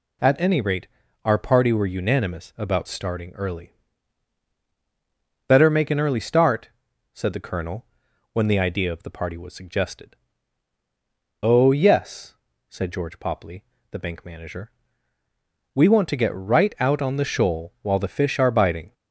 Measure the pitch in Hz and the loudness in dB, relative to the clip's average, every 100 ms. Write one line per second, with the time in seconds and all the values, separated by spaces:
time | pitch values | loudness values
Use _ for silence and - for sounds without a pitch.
0 | _ _ 131 143 185 165 101 92 - _ | _ _ 0 2 0 0 0 -4 -6 _
1 | _ _ 110 107 - 127 123 110 98 92 | _ _ 0 0 4 4 4 2 0 -2
2 | 92 135 98 87 - - 104 90 - - | 0 0 -2 -8 -16 -10 -2 -2 -4 -8
3 | 95 87 87 - 98 85 87 _ _ _ | -6 -8 -12 -8 -6 -6 -12 _ _ _
4 | _ _ _ _ _ _ _ _ _ _ | _ _ _ _ _ _ _ _ _ _
5 | _ _ _ _ _ 135 156 156 156 147 | _ _ _ _ _ 6 6 4 -2 -2
6 | 151 120 - 165 160 113 - _ _ _ | 0 -2 0 2 2 0 -8 _ _ _
7 | _ - 107 90 - 90 82 104 _ _ | _ -6 -4 -4 -8 -6 -6 -10 _ _
8 | _ _ _ 113 107 101 92 85 90 82 | _ _ _ -2 2 2 2 0 -4 -4
9 | - - 90 85 85 - 90 98 92 - | -10 -8 -8 -8 -14 -16 -6 -4 -4 -6
10 | - _ _ _ _ _ _ _ _ _ | -20 _ _ _ _ _ _ _ _ _
11 | _ _ _ _ 110 120 131 143 196 131 | _ _ _ _ 2 6 6 4 4 4
12 | - - - _ _ _ _ - 92 90 | 0 -20 -20 _ _ _ _ -8 -6 -4
13 | 82 - 87 80 87 92 _ _ _ 98 | -8 -6 -8 -6 -10 -18 _ _ _ -10
14 | 90 85 87 82 82 90 87 _ _ _ | -8 -10 -14 -14 -12 -12 -14 _ _ _
15 | _ _ _ _ _ _ _ - 196 220 | _ _ _ _ _ _ _ 2 4 4
16 | 175 135 107 95 95 127 202 - 127 143 | 2 -2 -2 -2 0 2 2 0 -2 0
17 | 135 139 139 - 101 80 85 _ 104 98 | -2 -4 -4 0 0 -2 -10 _ -2 -2
18 | 98 - 143 - 127 113 95 82 80 _ | -2 -2 -2 0 0 2 0 -2 -12 _
19 | _ | _